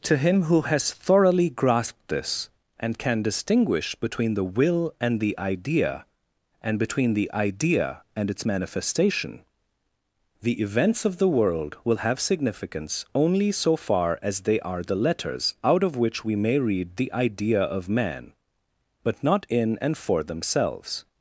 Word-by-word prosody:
To 155 - +4
him 175 +7 +4
who 165 0 +4
has 150 -1 +1
thoroughly 180 -2 +5
grasped 120 -6 0
this, - - -2 0.3
and 115 0 -4
can 120 -5 0
distinguish 205 - +1
between 115 -1 -2
the 100 -2 -1
will 155 - +1
and 120 -2 0
the 105 -1 -1
Idea, 95 -1 -2 0.6
and 110 -1 -2
between 115 +1 +1
the 105 -1 -1
Idea 105 - 0
and 105 -2 -2
its 100 - -4
manifestation, 95 -4 -1 1.0
the 120 0 -1
events 120 - +2
of 205 -5 0
the 190 - +4
world 85 - +1
will 115 -1 +2
have 115 +5 -1
significance 105 - -2
only 185 +8 +3
so 165 -4 +2
far 85 - 0
as 100 -1 -2
they 110 +3 +2
are 90 0 -6
the - - -3
letters 60 -1 0
out 185 - +4
of 180 -9 0
which 115 -1 0
we 110 -1 -2
may 110 +7 +2
read 90 -8 -2
the 130 - -2
Idea 110 -3 0
of 95 -1 -4
man, 105 -5 -2 0.7
but - - -3
not 200 0 +2
in 115 -1 0
and 145 +3 -1
for - - -1
themselves. 85 -1 -2
115 Hz, 155 wpm, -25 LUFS, 100-155 Hz, 1.0 s, thoroughly